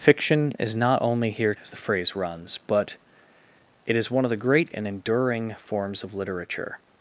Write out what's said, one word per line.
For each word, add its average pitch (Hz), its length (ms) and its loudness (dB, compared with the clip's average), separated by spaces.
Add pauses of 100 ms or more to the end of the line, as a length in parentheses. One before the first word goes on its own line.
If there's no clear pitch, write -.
Fiction 147 580 4
is 110 140 -2
not 120 260 2
only 117 300 0
here 107 320 0
as - 120 -10
the - 80 -14
phrase 92 400 -2
runs, 85 500 -6
but 104 280 0 (920)
it 117 100 2
is 113 160 0
one 131 140 2
of 120 40 0
the 113 60 2
great 135 380 2
and 104 120 -6
enduring 113 720 -2 (140)
forms 101 340 -4
of 101 100 -12
literature. 95 680 -6 (200)